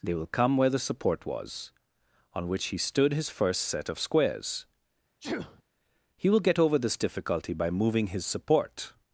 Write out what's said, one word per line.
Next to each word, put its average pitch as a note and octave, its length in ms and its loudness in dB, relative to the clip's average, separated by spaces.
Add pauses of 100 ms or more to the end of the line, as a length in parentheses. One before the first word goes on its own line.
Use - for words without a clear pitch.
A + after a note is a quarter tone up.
They F2 100 0
will E2 140 -2
come B2+ 300 2
where C3 120 4
the C3 100 0
support G2 460 -2
was A1+ 460 -8 (640)
on F2 140 -2
which F#2 200 -2
he F#2+ 100 -4
stood C#3+ 360 2
his D3+ 160 -4
first F#2 320 0
set - 280 -4
of E2 100 -6
squares. - 680 -2 (1500)
He F3+ 100 0
will G#3 120 4
get F3 180 2
over D#3 200 4
this A#2 200 0
difficulty F2 560 -2
by E2+ 160 0
moving G#2+ 380 2
his F#2 180 -6
support. - 680 -2 (220)